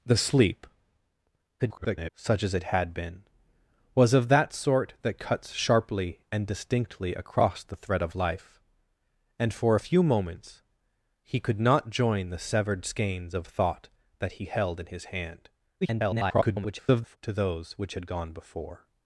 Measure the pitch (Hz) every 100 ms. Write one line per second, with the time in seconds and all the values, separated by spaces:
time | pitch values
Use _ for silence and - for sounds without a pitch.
0 | - 117 - 139 98 - - _ _ _
1 | _ _ _ _ _ _ 117 - - 92
2 | 85 - - 107 101 90 - 92 85 85
3 | 85 92 _ _ _ _ _ _ _ -
4 | 120 131 120 143 - - - 131 110 -
5 | 117 98 - - - - - 117 - 101
6 | 90 - _ 107 104 98 - 123 120 -
7 | 92 - - - 113 - - 98 - 95
8 | 87 92 87 - - _ _ _ _ _
9 | _ _ _ - 117 - 117 107 - 180
10 | 170 113 87 87 - - _ _ _ _
11 | _ _ _ 123 - 107 117 143 113 -
12 | 117 104 90 87 - 110 104 95 - -
13 | 101 92 87 92 90 - 90 85 - _
14 | _ _ 95 - 98 - 95 85 85 90
15 | - 92 82 82 - _ _ _ 190 113
16 | 107 113 98 98 - 101 101 - - 123
17 | 117 _ - 101 95 82 85 - 98 98
18 | 90 87 82 78 - 82 80 90 _ _